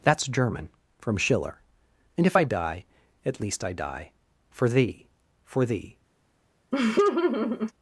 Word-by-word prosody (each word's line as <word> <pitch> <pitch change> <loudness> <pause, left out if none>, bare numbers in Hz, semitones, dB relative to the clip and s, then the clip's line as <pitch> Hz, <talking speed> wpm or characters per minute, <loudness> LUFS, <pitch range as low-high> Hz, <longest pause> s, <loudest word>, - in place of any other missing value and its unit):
"That's 150 0 +5
German, 125 -4 -1 0.3
from - - -2
Schiller. - - +1 0.6
'And 170 - +4
if 185 - +4
I 190 -4 +7
die, 85 - -3 0.4
at - - -3
least 100 -3 -3
I 90 - -4
die, 90 - -8 0.4
for 125 - +1
thee, 120 -6 +1 0.3
for 130 -1 0
thee! 115 -2 -5
125 Hz, 125 wpm, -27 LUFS, 95-140 Hz, 0.6 s, I